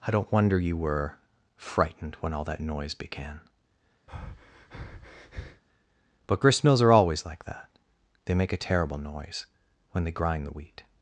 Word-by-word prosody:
I - - -2
don't 105 -2 0
wonder 105 -3 +4
you 85 -1 -2
were 75 -3 -3 0.4
frightened 75 0 -3
when 80 0 -4
all 75 0 -5
that 80 0 -7
noise 75 -1 -6
began. 75 +1 -12 2.8
But - - 0
gristmills 140 -1 +6
are 115 -1 +8
always 90 -9 +6
like - - -14
that. - - -14 0.6
They 90 - -1
make 95 +1 0
a - - -2
terrible 85 -6 -1
noise 75 0 -10 0.5
when 90 -2 -2
they 80 - -5
grind 80 -3 -3
the 70 - -11
wheat." 75 +2 -17
80 Hz, 145 wpm, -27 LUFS, 75-95 Hz, 2.8 s, are